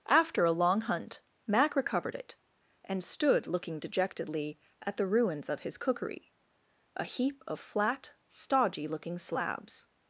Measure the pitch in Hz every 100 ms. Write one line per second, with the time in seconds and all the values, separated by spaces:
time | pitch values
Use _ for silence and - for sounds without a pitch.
0 | - 285 320 - 170 165 175 208 220 170
1 | - - _ _ - 208 302 - - 190
2 | - - - - _ _ _ _ - 190
3 | - - 294 190 151 170 - 156 - -
4 | 185 - 151 156 151 151 _ _ - 202
5 | 196 220 226 147 147 147 139 - - 247
6 | - - _ _ _ _ _ _ _ -
7 | 165 - 262 277 - 156 - 208 208 269
8 | - _ _ - - 269 214 170 147 156
9 | 170 175 - 165 170 85 - - - _